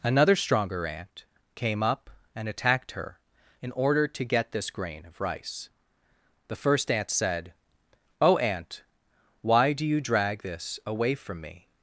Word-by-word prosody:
Another 140 +11 +6
stronger 100 - 0
ant 85 +5 -11 0.3
came 110 -2 -1
up 130 +5 0 0.3
and 110 -1 -6
attacked 125 +4 +2
her - - -10 0.4
in 125 - -7
order 145 +4 +3
to 145 -3 -6
get 115 -1 0
this 110 - -3
grain 85 -3 -8
of 85 - -23
rice. - - -5 0.8
The - - -6
first 140 0 +2
ant 105 -4 0
said, 85 0 0 0.7
"O - - +8
ant, - - -3 0.6
why 120 +5 +5
do 155 +2 -3
you 150 0 +2
drag 105 -5 0
this 85 -5 -7
away 115 +5 0
from 100 -10 -10
me? 85 +3 -15
110 Hz, 150 wpm, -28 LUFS, 95-135 Hz, 0.8 s, O